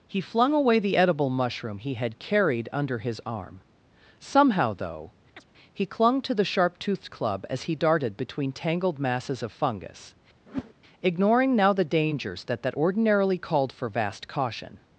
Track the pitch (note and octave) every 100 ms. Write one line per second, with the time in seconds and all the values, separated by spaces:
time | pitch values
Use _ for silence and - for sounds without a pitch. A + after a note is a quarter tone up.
0 | _ G3 - A3+ B3+ D4+ C4 A3+ G3 E3+
1 | F#3 D3+ C#3 B2+ B2 - A#2 G2+ C3 A2+
2 | A#2+ - - G#3 F3+ A#2+ A2+ C#3 C#3+ A#2+
3 | B2 A2 - A2+ F2 F#2+ _ _ _ _
4 | - _ - C#4 C#4+ F#3 B2 F#2+ F2+ D#2+
5 | D#2 _ _ - _ - - - G3 -
6 | A3+ C4+ B3+ G#3 F#3+ - F3 _ - F#3+
7 | - - A#2 G2 - C3 - D3+ D#3+ D#3+
8 | B2+ G2+ B2+ - C#3 - E3 E3+ F#3 C#3
9 | C3+ B2 - B2+ A2+ - C#3+ G2+ - -
10 | - _ _ _ - C4+ - _ _ _
11 | F#3 E3+ G3+ A#3 C4 A#3+ G3 G3 D#3 E3
12 | D#3 D3 G#2 F2+ - A#2+ C3 C3 E3 G3
13 | A3 G#3 G3 F#3 - D#3 C3+ - A#2+ A#2
14 | G#2 - - D3+ B2+ - E2+ - _